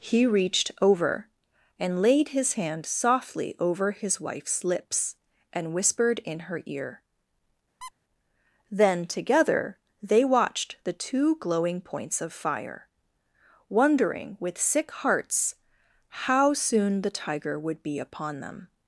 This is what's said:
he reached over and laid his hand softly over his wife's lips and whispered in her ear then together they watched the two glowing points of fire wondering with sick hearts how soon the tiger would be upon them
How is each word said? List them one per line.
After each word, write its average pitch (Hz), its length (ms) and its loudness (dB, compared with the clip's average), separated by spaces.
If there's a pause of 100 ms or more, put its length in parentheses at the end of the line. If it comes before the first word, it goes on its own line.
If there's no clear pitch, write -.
he 240 220 4
reached 202 460 2 (100)
over 190 480 4 (500)
and 180 220 0
laid 277 280 4
his 269 240 0
hand 160 340 -4
softly - 720 -2
over 180 320 0
his 202 280 -4
wife's - 440 -6
lips - 520 -4 (380)
and 165 220 -4
whispered 233 500 0
in 165 260 -10
her 165 140 -6
ear 135 380 -10 (1700)
then 190 340 4
together 214 760 0 (220)
they 214 220 4
watched - 600 0
the 180 80 -2
two 285 480 0
glowing 175 400 0
points - 400 -6
of 160 120 -6
fire 123 540 -6 (840)
wondering 233 680 2
with 175 220 -6
sick - 320 0 (100)
hearts - 540 0 (500)
how 277 460 2
soon 202 480 2
the 196 100 -2
tiger 151 480 -6
would 160 240 -6
be 147 160 -4
upon 151 400 -8
them - 300 -14 (180)